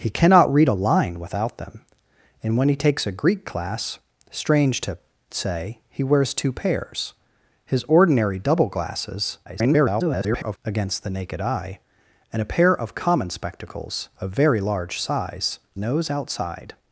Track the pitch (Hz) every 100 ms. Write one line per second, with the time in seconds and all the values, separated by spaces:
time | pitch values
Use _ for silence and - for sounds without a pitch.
0 | 113 - 170 185 156 139 151 95 101 175
1 | 104 85 85 98 117 - - - _ _
2 | _ _ _ _ 113 113 139 143 151 143
3 | 104 95 156 208 - 90 90 110 - -
4 | _ _ _ - - 151 139 120 - 90
5 | _ _ _ - 101 85 87 117 _ -
6 | 135 143 139 - 139 127 196 123 - -
7 | - _ _ _ _ _ _ 127 - 160
8 | 185 131 107 95 135 170 113 92 85 -
9 | - 95 - - - 95 120 170 127 104
10 | 175 110 98 113 - 101 110 104 95 -
11 | 101 95 92 87 104 120 90 95 _ _
12 | _ _ _ 110 107 - 180 180 113 -
13 | - 175 180 - 87 - - 82 80 -
14 | - _ 98 98 151 113 98 98 87 -
15 | - 143 92 82 - - _ 98 110 147
16 | 160 143 139 - 87 - - - _